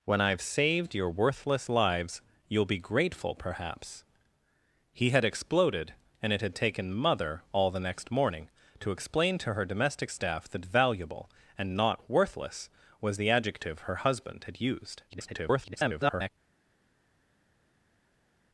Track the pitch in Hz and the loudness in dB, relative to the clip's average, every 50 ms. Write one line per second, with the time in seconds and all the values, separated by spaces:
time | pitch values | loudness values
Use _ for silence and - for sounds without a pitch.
0 | _ - 101 101 101 98 95 87 - - - - 143 156 165 175 175 165 - 101 | _ 2 4 4 4 4 2 0 -2 -4 0 2 2 4 2 0 -2 -2 -2 -2
1 | 95 87 82 95 110 139 135 - - 139 139 131 - - 120 117 110 95 87 87 | 0 0 2 2 2 2 2 0 -2 -2 -2 -2 0 0 4 4 4 4 4 2
2 | 87 85 - - _ _ _ _ _ _ 107 107 104 92 107 90 - - 104 131 | -2 -4 -8 -12 _ _ _ _ _ _ 2 2 4 2 0 -4 -2 0 2 2
3 | 170 180 - - - 85 80 - - 92 85 - 87 82 - - - - - - | 2 0 -2 -4 -6 -6 -6 -4 -6 -6 -6 -4 -6 -6 -6 -8 -12 -16 -16 -16
4 | - _ _ _ _ _ _ _ _ _ _ _ _ _ _ _ _ _ _ - | -20 _ _ _ _ _ _ _ _ _ _ _ _ _ _ _ _ _ _ 2
5 | 120 123 127 135 113 104 - - - _ 156 175 185 151 98 85 80 82 - _ | 2 4 6 6 4 4 0 -2 -6 _ 2 4 4 4 2 -2 -6 -6 -12 _
6 | _ _ _ _ - 107 104 101 113 98 - - 123 110 - - 95 92 95 110 | _ _ _ _ 0 0 0 0 0 -4 0 0 0 0 0 -2 -4 -4 -2 0
7 | 143 170 151 101 87 76 78 78 - _ - 98 95 92 92 92 92 92 90 - | 2 2 2 2 0 -4 -4 -8 -10 _ 2 2 2 4 2 0 -4 -4 -4 -6
8 | - - 117 131 139 113 87 78 80 - _ _ - - _ - - 107 95 - | -6 -4 0 0 0 0 0 -4 -12 -14 _ _ -20 -20 _ -6 -4 -4 -4 -4
9 | - - - 156 165 185 185 175 - 120 104 107 98 90 98 101 143 143 - - | -6 -4 0 2 2 2 0 -2 -2 -2 -2 -2 -2 -2 0 0 0 0 0 -4
10 | 135 - - - 98 87 82 78 - - - 92 87 90 90 120 131 127 113 92 | -8 -8 -6 -4 -2 -2 -2 -4 -6 -8 -10 -10 -8 2 4 4 4 4 2 -2
11 | 85 78 90 - - _ _ - - _ _ - 98 95 92 95 110 110 95 - | -6 -8 -10 -12 -12 _ _ -20 -20 _ _ -6 -4 -2 0 2 2 2 2 -2
12 | - - 117 165 196 190 - - 69 - - - - - _ _ - - _ _ | -6 0 2 2 2 2 -2 -8 -8 -8 -10 -12 -16 -16 _ _ -20 -20 _ _
13 | - 104 98 98 104 107 117 123 113 104 92 - - 87 78 76 - - 92 - | -4 -2 -2 2 4 4 4 4 2 0 -6 -4 -8 -8 -8 -8 -6 -6 -6 0
14 | - 135 131 113 - - 82 90 - - 90 - 113 131 113 - - - - - | 0 0 0 0 -6 -14 -16 -14 -14 -14 -8 -4 -2 -2 -2 -4 -8 -14 -16 -16
15 | _ _ - 90 - - - - 82 - 123 139 - - - - 151 123 95 - | _ _ -16 -16 -14 -10 -8 -6 0 0 0 0 0 -8 -4 -2 0 0 0 2
16 | - 143 - 90 92 98 _ _ _ _ _ _ _ _ _ _ _ _ _ _ | 0 0 2 0 -4 -4 _ _ _ _ _ _ _ _ _ _ _ _ _ _
17 | _ _ _ _ _ _ _ _ _ _ _ _ _ _ _ _ _ _ _ _ | _ _ _ _ _ _ _ _ _ _ _ _ _ _ _ _ _ _ _ _
18 | _ _ _ _ _ _ _ _ _ _ | _ _ _ _ _ _ _ _ _ _